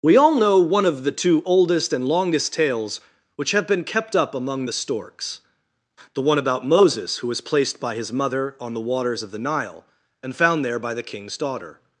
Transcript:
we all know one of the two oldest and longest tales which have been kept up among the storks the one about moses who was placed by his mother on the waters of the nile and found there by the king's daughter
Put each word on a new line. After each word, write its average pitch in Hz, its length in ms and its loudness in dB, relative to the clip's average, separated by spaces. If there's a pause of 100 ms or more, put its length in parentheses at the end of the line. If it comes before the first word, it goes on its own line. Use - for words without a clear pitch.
we 165 140 6
all 302 160 6
know 208 260 4
one 175 260 2
of 143 180 0
the 139 80 0
two 165 340 2
oldest 180 480 2
and 127 140 -2
longest 170 460 0
tales 120 480 -2 (340)
which 143 160 -4
have 202 160 0
been 180 160 0
kept 220 320 -4
up 156 180 2
among 135 320 -4
the 127 80 -6
storks - 720 -8 (720)
the - 80 -6
one 147 160 2
about 127 300 -2
moses 139 520 4
who 120 100 -6
was 120 120 -4
placed - 400 -2
by 120 140 -6
his 110 180 -6
mother 135 480 -4
on 117 140 -8
the 113 60 -4
waters 123 420 -2
of 101 80 -12
the 104 80 -10
nile 117 460 -4 (380)
and 131 140 -10
found 165 260 4
there 120 160 -2
by 117 140 -4
the 117 100 -6
king's 101 360 -12
daughter 110 420 -8 (200)